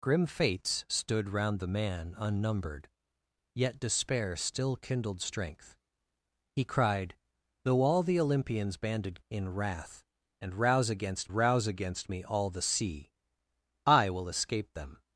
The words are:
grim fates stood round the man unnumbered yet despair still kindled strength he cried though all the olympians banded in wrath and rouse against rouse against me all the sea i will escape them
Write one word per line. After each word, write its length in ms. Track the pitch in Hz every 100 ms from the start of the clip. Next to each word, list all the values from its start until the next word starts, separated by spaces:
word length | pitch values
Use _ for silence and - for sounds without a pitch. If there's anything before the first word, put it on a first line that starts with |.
grim 240 | 131 160
fates 580 | 165 - 143 90 - - -
stood 400 | - - 110 98
round 300 | 101 104 101
the 80 | 90
man 480 | 101 107 87 85 90
unnumbered 720 | 107 101 107 107 85 71 - _ _ _ _ _ _
yet 260 | 120 127 127
despair 560 | 117 - - 127 101
still 400 | 87 - - 131
kindled 460 | 127 - 127 110 92
strength 560 | - - 85 76 - - _ _ _ _ _ _ _
he 100 | -
cried 500 | 127 - 113 101 90 - _ _ _ _
though 200 | 131 127
all 180 | 131 180
the 180 | 175 175
olympians 580 | 147 143 - 110 101 -
banded 440 | 110 110 98 87 _
in 180 | 107 95
wrath 560 | 95 101 85 73 - _ _ _ _
and 160 | 98
rouse 360 | 95 120 131 113
against 400 | 101 98 95 -
rouse 380 | 101 120 123 110
against 420 | 92 92 87 -
me 160 | 92
all 260 | 90 107 101
the 100 | 90
sea 520 | - - 107 76 73 _ _ _ _ _ _ _ -
i 240 | 147 101
will 160 | 90 90
escape 460 | - - 110 101
them 280 | - 71 73 _